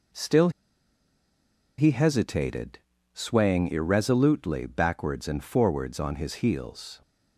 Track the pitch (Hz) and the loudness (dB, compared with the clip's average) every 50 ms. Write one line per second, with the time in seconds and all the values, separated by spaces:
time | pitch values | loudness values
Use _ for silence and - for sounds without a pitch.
0 | _ _ _ - - - - - 170 175 - _ _ _ _ _ _ _ _ _ | _ _ _ -12 -4 2 4 4 4 4 0 _ _ _ _ _ _ _ _ _
1 | _ _ _ _ _ _ _ _ _ _ _ _ _ _ _ - 143 156 131 113 | _ _ _ _ _ _ _ _ _ _ _ _ _ _ _ 2 2 2 4 4
2 | 151 165 143 117 92 - - 85 69 64 58 60 58 64 - _ _ _ _ _ | 2 2 2 2 -2 0 -2 -2 -2 -2 -4 -8 -10 -10 -14 _ _ _ _ _
3 | _ _ _ - - - 120 113 107 98 92 90 90 - 80 78 80 82 98 107 | _ _ _ -14 -8 0 2 2 4 4 2 2 0 0 0 -2 0 2 2 2
4 | 107 - 127 123 135 151 151 - - 87 76 65 62 60 64 - 82 85 87 - | 2 2 2 4 4 2 2 0 -2 -4 -4 -4 -6 -8 -2 0 0 0 0 -2
5 | - 76 69 62 - - 73 71 - - - 131 117 98 76 69 65 64 64 - | -4 -6 -6 -4 -6 -6 -6 -6 -6 -2 0 2 2 2 2 -2 -6 -6 -6 -6
6 | 76 71 78 69 78 69 - - - 120 87 67 62 - - - - - - - | -6 -4 -4 -6 -6 -8 -6 -2 0 0 0 -2 -6 -12 -14 -16 -18 -18 -18 -20
7 | _ _ _ _ _ _ _ | _ _ _ _ _ _ _